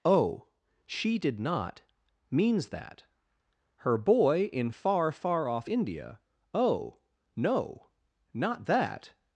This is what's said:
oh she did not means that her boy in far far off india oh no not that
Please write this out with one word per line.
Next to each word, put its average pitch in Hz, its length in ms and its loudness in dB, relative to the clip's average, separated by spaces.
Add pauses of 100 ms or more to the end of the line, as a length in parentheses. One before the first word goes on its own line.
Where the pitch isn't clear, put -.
oh 160 440 2 (380)
she 226 340 -2
did 123 200 -2
not 120 420 -4 (480)
means 196 400 2
that - 360 -12 (720)
her 120 200 0
boy 175 480 4
in 123 260 -2
far 170 420 0
far 160 380 -2
off 117 200 -4
india 90 520 -4 (340)
oh 160 460 0 (360)
no 147 520 -2 (460)
not 180 320 -4
that 180 480 -2 (220)